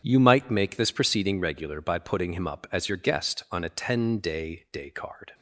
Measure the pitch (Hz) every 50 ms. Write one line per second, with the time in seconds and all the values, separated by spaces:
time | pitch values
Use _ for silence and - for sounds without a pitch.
0 | - - 123 131 127 123 127 139 135 - 113 101 101 98 - - 113 - - -
1 | 131 - - 107 95 98 98 95 90 80 73 76 80 73 76 76 76 92 85 85
2 | - - - 95 90 87 85 90 90 80 73 - - - - 92 - - 101 92
3 | - 151 151 73 - - - - - _ - 87 85 80 _ - - - 123 117
4 | 117 113 117 104 - 87 78 80 80 80 82 80 _ _ - 71 69 69 _ -
5 | - - - - - - - _